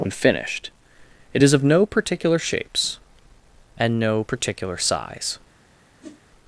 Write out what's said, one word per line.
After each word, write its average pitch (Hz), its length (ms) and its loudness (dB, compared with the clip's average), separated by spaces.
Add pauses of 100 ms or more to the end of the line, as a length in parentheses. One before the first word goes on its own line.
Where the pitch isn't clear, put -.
When 202 80 -4
finished, - 600 -2 (600)
it 127 120 4
is 143 100 8
of 139 100 4
no 156 220 4
particular 170 540 0
shapes - 580 -6 (800)
and 117 240 0
no 110 240 2
particular - 560 -6
size. - 640 -6 (1080)